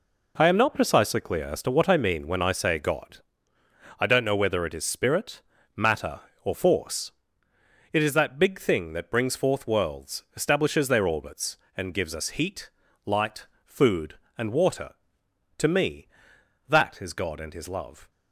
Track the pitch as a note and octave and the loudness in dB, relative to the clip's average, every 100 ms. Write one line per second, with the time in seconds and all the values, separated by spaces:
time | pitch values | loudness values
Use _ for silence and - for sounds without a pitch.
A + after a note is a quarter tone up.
0 | _ _ _ - D#3+ F#3+ C#4 - B3 C#3 | _ _ _ 2 4 6 2 2 4 4
1 | G#2 A#2 - E2+ C#2+ D#2 B2+ C3 D#3+ F3 | 4 -2 -4 -6 -4 -6 0 0 2 2
2 | G#2 E2 C#2+ F#2 F2+ F#2 F#2+ D#2+ F2 D2 | 2 -2 -2 0 0 0 -2 0 -2 -4
3 | - - _ _ _ _ _ _ - - | -10 -20 _ _ _ _ _ _ -20 -4
4 | G#2 B2 A2 G2+ G2 F2+ E2 D#2+ - - | 2 2 4 2 2 0 -2 -4 -8 -2
5 | A#2+ E3+ - - _ _ _ - A2 G#2+ | 0 0 -4 -20 _ _ _ -2 0 0
6 | E2+ C#2+ - _ - E2+ F3+ G#2+ - - | -4 -10 -18 _ -6 0 2 2 0 -10
7 | - _ _ _ _ _ _ _ _ E3 | -10 _ _ _ _ _ _ _ _ 0
8 | D3+ D3+ C#3+ C3+ G3 F#3+ - C3 E2 E2 | 2 2 0 0 0 0 0 0 0 -8
9 | - A#2 B2+ - C3+ C3+ - G#2+ E2+ C#2 | -2 0 0 0 0 -2 0 0 0 -4
10 | C2+ - _ - - D3 D3+ D#3+ C3 A#2+ | -12 -14 _ -8 0 2 2 2 2 2
11 | F#2 D#2 C#2+ - - - _ - F#2 F2 | 2 0 -6 -10 -10 -10 _ -8 -4 -4
12 | E2 D#2+ - - F3+ - - _ _ _ | -4 -4 -6 -4 -4 -4 -18 _ _ _
13 | - G#2 G#2+ - - _ _ - C3+ F2+ | -2 -2 -2 -6 -20 _ _ 2 4 4
14 | D#2 - _ - A2 B2+ F3+ - D2+ _ | -6 -14 _ -8 -4 0 0 0 -14 _
15 | _ _ _ _ _ - D3+ F#3+ B2+ D2 | _ _ _ _ _ -2 0 2 -2 -4
16 | _ _ - _ _ _ - D3+ - - | _ _ -20 _ _ _ 2 2 2 -6
17 | F#2 - F2 D2+ D#2 E2 E2 F#2 B1 D2+ | -10 -6 -6 -6 -12 -12 -10 -10 -10 -18
18 | - _ _ | -20 _ _